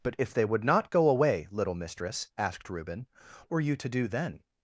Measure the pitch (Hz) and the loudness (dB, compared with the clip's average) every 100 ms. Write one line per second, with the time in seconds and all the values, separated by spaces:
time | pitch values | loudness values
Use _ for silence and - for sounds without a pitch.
0 | 123 - 123 120 107 110 117 185 - 180 | -4 -2 -2 2 2 2 4 2 4 4
1 | 156 127 151 95 82 101 95 87 82 - | 6 6 4 2 -2 -2 -2 -2 -6 -6
2 | 87 - - - 98 - - 87 80 87 | -6 -6 -10 -4 -4 -4 -8 -8 -6 -8
3 | 127 _ - - - 165 147 139 135 127 | -10 _ -20 -20 -6 -2 -2 -2 -2 -2
4 | 117 117 156 76 _ _ | -2 -2 -4 -8 _ _